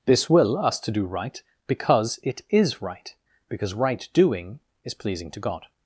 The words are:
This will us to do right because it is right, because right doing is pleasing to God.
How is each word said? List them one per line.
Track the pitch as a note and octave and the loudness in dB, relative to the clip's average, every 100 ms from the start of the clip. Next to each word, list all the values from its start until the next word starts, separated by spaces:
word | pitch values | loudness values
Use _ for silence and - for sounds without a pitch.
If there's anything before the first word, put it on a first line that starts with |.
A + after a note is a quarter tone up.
| - | 4
This | B2 - | 2 6
will | E3+ G#2+ D#3+ | 4 6 2
us | D3 - | -2 -2
to | - | -4
do | G#2 | -2
right | F#2 F2+ A2 - _ _ - | -2 -6 -8 -12 _ _ -6
because | C3 - B2 A2 - | -4 2 2 2 -6
it | C#3 - _ | -8 -10 _
is | G#3 F3+ - | 2 2 -2
right, | F#2+ F2+ - _ _ _ _ | -12 -12 -18 _ _ _ _
because | - G2+ | -8 -6
right | G2+ C3 B2+ - | -2 -2 -2 -2
doing | - F3+ G2 F2 B2+ _ _ | 2 2 2 -8 -18 _ _
is | B2 | -14
pleasing | - G#2 F2 E2 | -8 -6 -6 -8
to | G2+ | -8
God. | G2+ F2 - _ | -8 -8 -14 _